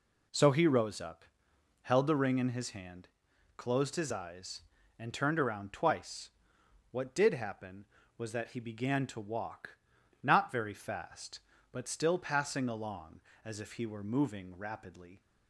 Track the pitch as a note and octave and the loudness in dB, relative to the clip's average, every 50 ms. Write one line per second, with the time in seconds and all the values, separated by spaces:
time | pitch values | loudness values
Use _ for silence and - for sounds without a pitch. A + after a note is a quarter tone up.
0 | _ _ _ _ _ _ - - D3 D3 C3 D3+ E3+ D#3+ C3 A#2+ A2 G#2+ F#2+ - | _ _ _ _ _ _ 2 6 6 6 8 8 6 6 6 6 4 2 -4 -8
1 | E2+ E2 E2 _ - _ _ _ _ _ _ _ _ _ _ _ _ - B2+ C3 | -10 -10 -12 _ -20 _ _ _ _ _ _ _ _ _ _ _ _ 4 4 6
2 | C#3 D3 D#3+ C#3 C3+ C3 C3 C3 B2 B2+ A#2+ B2 A#2+ - - G2+ F#2 F2+ F2+ F2+ | 6 4 4 4 4 4 4 2 2 0 -2 -4 -6 -6 -10 -10 -12 -12 -14 -16
3 | - _ _ _ _ _ _ _ _ _ _ - - A#2+ B2 C3 D3 C#3 - F3 | -18 _ _ _ _ _ _ _ _ _ _ -8 -2 2 2 2 2 2 0 -4
4 | E3 C3 A#2 G2 F2+ E2+ F2 F#2 F#2+ - - - - _ _ _ _ _ _ - | -4 -2 -4 -6 -6 -10 -12 -14 -12 -12 -14 -14 -14 _ _ _ _ _ _ -10
5 | A2+ A#2+ - - C#3 C#3+ D#3+ D#3+ C#3 A#2+ G#2+ G2+ G2+ G2+ - - - D#3+ A2+ F2+ | -10 -8 -4 0 2 2 2 2 2 0 0 -4 -8 -10 -6 2 2 2 2 2
6 | - - - - - - _ _ _ _ _ _ _ _ _ - _ _ - B2 | -4 -12 -14 -14 -14 -16 _ _ _ _ _ _ _ _ _ -20 _ _ -6 -6
7 | C3 B2+ _ - G3+ A3 F3+ B2 A2+ G2+ F#2 - G2+ F#2 F#2 G2 G#2 _ _ - | -6 -4 _ 4 4 4 4 2 -4 -6 -6 -10 -14 -14 -14 -16 -18 _ _ -20
8 | _ _ _ - A#2 A2 G#2+ A#2+ A#2 - - B2 A2 A#2 A2+ A2 B2 C3+ C#3 C3+ | _ _ _ -8 -8 -4 -2 -4 -4 -4 -6 -8 -8 -8 -6 -2 0 0 2 2
9 | C3+ B2 - A#2 G#2 G2 A2+ A2+ F#2+ E2 E2 - - - - _ _ _ _ _ | 0 -2 -6 -10 -8 -4 -4 -4 -4 -6 -8 -12 -16 -18 -18 _ _ _ _ _
10 | _ _ _ _ - C3 D#3 G3 G3 - - A#2+ G#2+ G#2 G2+ - - - G#2 F2+ | _ _ _ _ 4 6 6 6 6 2 -4 -4 -4 -4 -8 -10 -8 -8 -6 -6
11 | E2 - - - - - - - _ _ _ _ _ _ - B2+ A#2+ - - - | -8 -12 -14 -14 -14 -14 -14 -16 _ _ _ _ _ _ -12 -10 -8 -8 -4 0
12 | D#3 D#3+ F3+ F3 - - D3 C#3+ C#3+ - - C#3+ C3 B2 A2+ G#2+ A2 G#2+ G2+ F2+ | 2 2 2 2 -2 0 0 0 0 0 -2 -2 -2 -2 -2 -4 -4 -6 -6 -8
13 | D#2 D#2+ E2+ E2 _ - - - _ A2+ G#2+ G#2 G#2+ - - - A#2+ A2 G#2+ G#2 | -10 -12 -16 -20 _ -20 -20 -12 _ -10 -8 -8 -8 -10 -6 -6 -6 -4 -4 -6
14 | G2+ G#2 A#2 C#3 D3 A#2 G#2 G2+ F#2 F#2 F2+ F2 G2+ G#2+ A2 - - F#2+ D#2+ F2 | -4 0 2 2 2 2 0 -8 -10 -12 -12 -8 -6 -6 -6 -8 -10 -18 -16 -16
15 | F2+ F2 F#2 G2+ _ _ _ _ _ | -20 -20 -20 -20 _ _ _ _ _